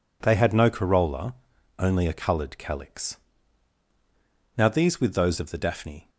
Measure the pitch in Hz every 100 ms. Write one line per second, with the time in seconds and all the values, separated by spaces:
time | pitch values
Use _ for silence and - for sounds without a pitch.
0 | _ _ 110 104 113 110 117 - 92 95
1 | 85 69 107 - _ _ _ - 92 92
2 | 85 82 - 82 71 - - 73 69 -
3 | - - _ _ _ _ _ _ _ _
4 | _ _ _ _ _ - 110 151 175 -
5 | 117 95 90 85 78 76 87 - 78 76
6 | _